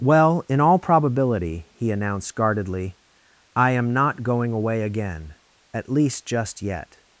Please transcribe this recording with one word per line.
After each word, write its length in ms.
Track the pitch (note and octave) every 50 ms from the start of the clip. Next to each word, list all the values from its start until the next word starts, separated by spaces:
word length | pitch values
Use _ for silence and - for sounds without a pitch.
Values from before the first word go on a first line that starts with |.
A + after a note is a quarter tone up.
"Well, 420 | B2 C3 D#3 D#3 D#3+ D#3+ E3+ E3+ - -
in 100 | C3+ C#3
all 200 | D3 D#3+ F3+ F3+
probability," 880 | - - E3+ D#3+ D3+ C#3 A#2+ C#3 C3+ B2 A#2 G2 F2+ E2 D#2+ E2+ D#2+ _ _
he 160 | _ A#2 A2
announced 420 | G#2 G#2 G#2 G2+ G2+ G2 - - -
guardedly, 640 | - A2 A2 G#2 G#2+ G2 F#2 F#2 F#2 F#2 F#2+ F#2 _ _ _ _ _ _ _ _ _ _ _ _
"I 160 | B2 B2 B2+
am 220 | B2+ B2 A#2+ A#2+ A#2+
not 300 | C3 C#3 D3 - - A#2
going 280 | B2 A#2+ A#2+ A#2+ A#2
away 300 | A2+ A2 G#2+ A2+ A2+ A2+
again 540 | G#2+ G#2+ G2+ A2 G#2 G2 E2+ D#2 D#2 D2+ D2+ _ _ _ _ _ _ _ -
at 140 | A2+ - -
least 360 | C3 D3 D3+ C3+ - - _
just 380 | - A#2+ A#2 A2+ - - - G2
yet." 380 | G2+ F#2 D#2+ - _ - _ _ _ _ _